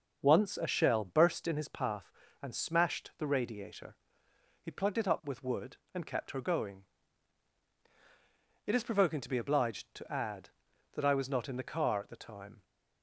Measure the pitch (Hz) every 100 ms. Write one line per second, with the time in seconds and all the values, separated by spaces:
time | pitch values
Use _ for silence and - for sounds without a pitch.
0 | _ _ 139 170 208 - - - 151 113
1 | 98 151 170 - 170 151 147 - 127 104
2 | - _ - _ 135 - - 165 175 -
3 | - _ 147 139 120 104 98 - - -
4 | _ _ _ _ _ _ - - 196 180
5 | 170 156 147 131 127 110 113 - _ 180
6 | - - - 135 127 165 104 95 - _
7 | _ _ _ _ _ _ _ _ _ _
8 | - _ _ _ _ _ - 226 - 202
9 | 180 151 123 127 117 147 120 110 - -
10 | - 147 113 101 92 _ _ _ _ -
11 | 143 139 131 135 127 123 - 160 139 104
12 | 104 117 - 104 101 101 _ _ _ _